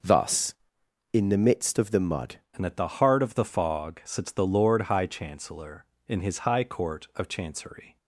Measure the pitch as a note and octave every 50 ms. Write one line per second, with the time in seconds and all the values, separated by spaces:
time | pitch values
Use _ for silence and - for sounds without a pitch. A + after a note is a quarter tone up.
0 | - F#2+ F#2+ D2 - - - - - - - _ _ _ _ _ _ _ _ _
1 | _ _ - A2+ G2+ G2 G2+ G2+ G#2 A#2+ B2 - - - - - A2 G2+ G#2+ G2
2 | F#2 F2 D#2+ C#2 B1 - - - _ _ _ - F#2 F2 - - F2+ E2+ - -
3 | C3+ C3+ C3 C3+ C3+ A2+ - - G#2+ - - G2+ F2 D#2+ D#2 D2+ D#2 D#2+ D#2+ -
4 | - - - - E2+ - - - F#2+ F#2+ F#2+ G#2 G#2+ A2 A2+ A2 G#2 - G#2 F#2+
5 | F#2 F2+ - - G2 D#2 D2 C#2+ - - E2+ D#2+ D#2 D2+ D2+ - _ _ _ _
6 | _ - A#2 F#2+ F2 G2 F2 - - A#2+ A#2+ B2+ B2 - - - F2+ E2 D#2 D2+
7 | - _ _ - F2 - - - F2 D#2+ D2+ - - - - - - - _ _
8 | _